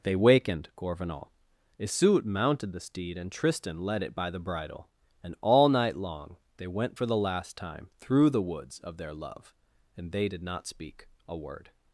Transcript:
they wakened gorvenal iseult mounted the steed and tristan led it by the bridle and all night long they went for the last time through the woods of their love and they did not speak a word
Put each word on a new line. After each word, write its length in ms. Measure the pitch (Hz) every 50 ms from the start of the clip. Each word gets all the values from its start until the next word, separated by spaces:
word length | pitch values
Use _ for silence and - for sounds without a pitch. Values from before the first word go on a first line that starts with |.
| -
they 120 | 98 95
wakened 540 | 95 104 120 131 127 - - 92 78 - - _
gorvenal 560 | - 92 90 87 82 92 85 78 71 - _ _ _ _ _ _ _ _ _ _ -
iseult 460 | 107 107 - - 170 202 208 160 -
mounted 460 | 107 98 95 113 139 147 135 - 98 87
the 60 | 87
steed 380 | - - - 92 90 87 87
and 140 | 87 87 92
tristan 500 | - - - 160 160 - - 95 82 80
led 220 | 90 101 107 107 92
it 120 | - -
by 160 | - 90 87
the 100 | 85 90
bridle 480 | 85 90 87 80 78 76 - - - _ _ _ _ _ _ _
and 140 | - 87 80 _
all 260 | - 107 120 139 147 143
night 280 | 135 123 120 113 -
long 400 | 87 95 90 80 76 73 80 82 _ _ _ _
they 120 | - 90 92
went 300 | 90 104 117 - -
for 100 | - 123
the 100 | 117 117
last 400 | 107 101 95 90 90 87 - -
time 340 | - 95 85 78 - - - _ _
through 300 | - - 131 139 151 151
the 120 | - 110
woods 380 | 92 87 85 73 69 65 - -
of 180 | - 85 85
their 160 | 82 82 76 76
love 400 | 78 78 69 - - - - _ _ _ _ _ _ _ _ _
and 160 | - 87 85
they 160 | 87 101 104
did 180 | 98 90 85 87
not 240 | 90 90 90 -
speak 400 | - - - 82 76 - - - - _ _ _
a 100 | - 85
word 340 | 82 73 69 71 71 - - _ _ _ _